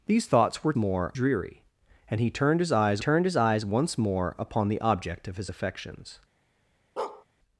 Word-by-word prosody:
These 225 +2 +3
thoughts - - +3
were 155 -1 +2
more 95 -5 -1
dreary, 135 0 -2 0.4
and 110 - -3
he 115 -1 +1
turned 145 +4 +3
his 175 -3 0
eyes 105 0 +3
turned 150 +9 +3
his 185 -3 0
eyes 110 -2 +3
once 130 +12 0
more 95 -6 -1
upon 110 -2 -2
the 110 - -1
object 95 -5 -2
of 95 - -10
his 100 -3 -8
affections. 90 - -9
110 Hz, 165 wpm, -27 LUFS, 100-140 Hz, 0.4 s, These